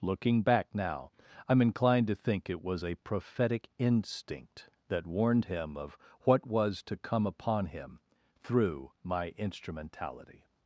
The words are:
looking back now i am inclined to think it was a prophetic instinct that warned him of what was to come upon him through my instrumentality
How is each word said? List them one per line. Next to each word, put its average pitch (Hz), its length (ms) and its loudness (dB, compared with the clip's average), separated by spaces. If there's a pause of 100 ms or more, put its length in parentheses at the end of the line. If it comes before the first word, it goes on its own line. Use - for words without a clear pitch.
looking 110 380 2
back 107 320 2
now 82 380 -4 (360)
i 131 60 4
am 131 100 6
inclined 123 460 4
to 104 80 0
think 101 340 -2
it 87 140 -4
was 90 220 -2
a 87 120 -4
prophetic 113 720 -4 (120)
instinct - 880 -2 (200)
that 85 180 -2
warned 110 380 2
him 80 300 -6
of 73 220 -10 (240)
what 131 240 4
was 107 380 0
to 104 140 -8
come 110 280 -2
upon 104 420 -2
him 73 320 -12 (440)
through 87 480 0 (120)
my 90 260 -4 (100)
instrumentality 80 1040 -10 (200)